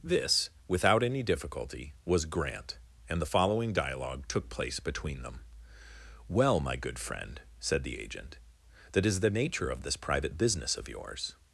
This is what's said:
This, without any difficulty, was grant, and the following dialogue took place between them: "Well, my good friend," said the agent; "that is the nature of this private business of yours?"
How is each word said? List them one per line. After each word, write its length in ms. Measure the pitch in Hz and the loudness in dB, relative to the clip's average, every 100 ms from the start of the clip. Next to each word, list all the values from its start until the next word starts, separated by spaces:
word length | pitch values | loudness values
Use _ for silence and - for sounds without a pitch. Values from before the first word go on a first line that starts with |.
This, 460 | 80 85 - - - - - | 2 2 4 2 0 -10 0
without 360 | 90 98 110 | 4 6 6
any 180 | 120 135 | 4 0
difficulty, 720 | 110 85 69 64 58 62 69 - | 2 0 0 -6 -6 -8 -12 -10
was 200 | - 87 | 2 2
grant, 540 | 80 85 69 53 - - - - - | 2 0 -2 -4 -12 -16 -18 -20 -4
and 140 | 85 | -2
the 40 | |
following 480 | 80 95 92 110 117 | 2 4 4 4 2
dialogue 560 | 90 69 65 64 65 - | 0 0 -4 -6 -8 -4
took 200 | - - | -4 -4
place 320 | - 64 - | -6 -6 -4
between 420 | - 67 78 67 | -6 -4 -6 -6
them: 180 | 62 60 - - - - - - - - - | -10 -12 -16 -20 -20 -20 -20 -18 -18 -18 0
"Well, 320 | 95 135 90 | 4 6 6
my 160 | 65 64 | 2 -2
good 220 | 62 - | -4 -6
friend," 420 | - 50 50 - - - | -8 -8 -8 -12 -16 -10
said 260 | - 73 | -2 0
the 160 | 67 57 | 0 -8
agent; 380 | 52 - - - - _ - - - | -10 -12 -12 -18 -20 _ -20 -20 0
"that 120 | 98 | 2
is 160 | 107 92 | 2 4
the 100 | 107 | 2
nature 380 | 104 135 - 69 | 2 0 -2 -2
of 140 | 64 | -4
this 140 | - - | -6 -6
private 420 | - 69 - 76 | 0 0 0 0
business 380 | 117 - - - | 2 2 -2 -6
of 120 | - | -6
yours?" 480 | - - - - - _ | -12 -10 -10 -10 -12 _